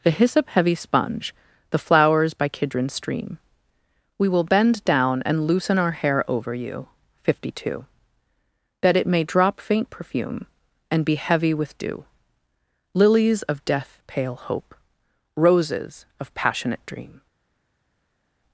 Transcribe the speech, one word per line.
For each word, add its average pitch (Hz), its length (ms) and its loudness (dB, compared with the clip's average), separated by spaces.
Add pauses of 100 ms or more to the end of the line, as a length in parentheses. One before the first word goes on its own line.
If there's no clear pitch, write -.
The 170 80 6
hyssop 247 380 2
heavy 175 240 2
sponge, - 640 -2 (340)
the - 80 -2
flowers 156 560 4
by 147 160 -2
Kidron 139 400 -4
stream: - 480 -8 (800)
We 196 120 0
will 180 140 2
bend 208 400 2
down 131 440 2
and 156 180 0
loosen 185 320 0
our 175 140 0
hair 143 360 -2
over 120 280 -4
you, 123 340 -10 (320)
fifty - 400 -4
two 95 240 -8 (960)
That 180 160 4
it 185 80 0
may 175 180 0
drop 185 380 0
faint 214 300 -4
perfume, - 560 -8 (420)
and 160 160 0
be 151 100 0
heavy 160 380 0
with 151 240 -6
dew, - 280 -10 (880)
Lilies 220 480 4
of 147 200 -6
death 139 440 -4
pale 127 300 -6
hope, - 360 -8 (600)
roses 165 720 0 (120)
of - 140 -12
passionate - 540 -4
dream. - 340 -14 (1300)